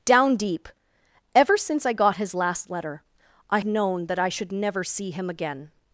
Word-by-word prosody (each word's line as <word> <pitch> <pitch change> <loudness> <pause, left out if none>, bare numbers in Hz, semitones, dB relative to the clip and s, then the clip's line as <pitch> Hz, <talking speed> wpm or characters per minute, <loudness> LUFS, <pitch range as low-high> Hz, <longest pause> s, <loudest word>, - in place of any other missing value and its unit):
Down 255 +1 +6
deep, 205 -7 -4 0.7
ever 400 +1 +7
since 305 -8 +1
I 245 - +2
got 205 -2 +3
his 205 -3 -4
last 175 -1 -1
letter, 155 -4 -8 0.5
I 205 - +4
known 195 -5 -1
that 180 0 -3
I 185 +1 +2
should 195 +1 -6
never 195 -1 -3
see 190 +1 -1
him 185 0 -7
again. 150 -4 -7
190 Hz, 180 wpm, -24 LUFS, 175-215 Hz, 0.7 s, ever